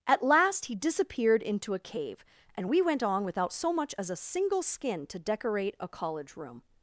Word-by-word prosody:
At 270 -1 +5
last 355 +8 +6
he 240 - -6
disappeared 245 - +2
into 205 -1 -3
a 190 - -2
cave, 425 - -8 0.3
and 190 -4 -5
we 345 +7 +5
went 305 -8 +1
on 200 -1 +1
without 180 -1 -2
so 335 0 -1
much 310 -3 -2
as 195 -2 -4
a 180 - -4
single 375 - -1
skin 230 - -3
to 185 - -10
decorate 210 +1 -2
a 180 - -7
college 155 -7 -7
room. 125 -7 -13
215 Hz, 200 wpm, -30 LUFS, -, 0.3 s, last